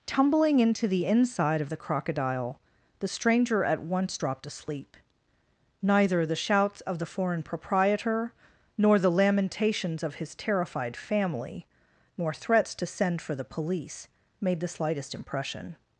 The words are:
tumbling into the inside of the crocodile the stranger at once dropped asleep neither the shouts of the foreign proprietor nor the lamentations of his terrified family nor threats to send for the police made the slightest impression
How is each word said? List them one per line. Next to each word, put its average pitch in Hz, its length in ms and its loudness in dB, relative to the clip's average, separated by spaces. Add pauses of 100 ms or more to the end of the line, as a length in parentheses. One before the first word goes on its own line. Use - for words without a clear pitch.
tumbling 294 540 4
into 226 280 2
the 185 180 2
inside 180 560 2
of 139 80 -4
the 151 80 -6
crocodile 135 800 -4 (400)
the 196 80 -4
stranger 233 560 2
at 135 180 0
once 180 360 -4
dropped 135 320 -4
asleep - 500 -10 (880)
neither 190 420 4
the 156 120 0
shouts 202 460 0
of 175 160 -4
the 165 80 -4
foreign 175 360 -2
proprietor 208 880 0 (460)
nor 208 200 6
the 185 140 4
lamentations 196 920 0
of 143 120 -4
his - 200 -8
terrified 165 600 -2
family 170 720 -4 (520)
nor 160 160 -2
threats - 420 2
to 175 100 -4
send 175 360 -2
for 147 140 -6
the 127 80 -6
police - 640 -6 (320)
made 180 200 0
the 170 80 -4
slightest 156 460 -4
impression - 640 -8 (240)